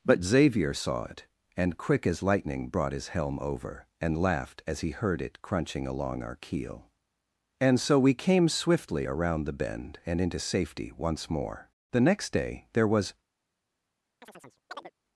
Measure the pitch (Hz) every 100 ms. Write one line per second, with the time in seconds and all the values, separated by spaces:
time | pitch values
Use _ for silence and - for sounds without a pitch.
0 | - 107 90 131 147 110 73 76 - 62
1 | 50 - - _ _ - 90 80 - 143
2 | - 82 92 101 76 67 64 90 69 69
3 | - 90 71 69 69 67 - - - _
4 | 82 80 92 78 62 - - 78 85 73
5 | 107 80 62 - - 92 76 71 65 67
6 | 69 64 58 62 - 82 58 53 - _
7 | _ _ _ _ _ _ 131 123 - 143
8 | 135 131 - 185 170 - - 170 - 78
9 | 65 71 85 80 76 67 58 57 - -
10 | - 87 90 82 - 104 85 - 57 -
11 | 80 76 - 78 57 52 - _ _ 123
12 | 123 110 - 87 64 64 _ 117 110 107
13 | 95 - _ _ _ _ _ _ _ _
14 | _ _ - 185 123 _ _ - 170 _
15 | _